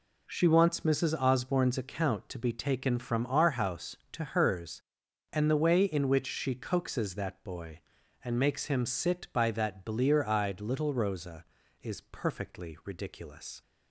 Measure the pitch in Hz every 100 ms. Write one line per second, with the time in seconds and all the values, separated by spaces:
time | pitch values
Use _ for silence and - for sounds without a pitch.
0 | _ _ - - 175 160 165 - 156 151
1 | 160 151 131 131 123 135 127 127 127 -
2 | 160 104 _ 120 120 113 143 131 131 123
3 | - 113 117 139 165 123 101 85 - -
4 | _ - 151 180 139 90 85 - _ _
5 | _ _ _ 151 151 151 165 175 196 151
6 | 139 135 135 - - 127 - 180 175 -
7 | 104 90 98 - - 90 82 78 _ _
8 | _ _ 127 120 139 135 - 135 123 -
9 | 175 175 - 123 117 107 107 95 110 110
10 | 131 151 107 107 101 95 104 131 151 131
11 | 101 95 87 80 - _ _ _ 117 101
12 | _ - 165 - 98 - 87 78 - 90
13 | 98 - 80 73 - - _ _ _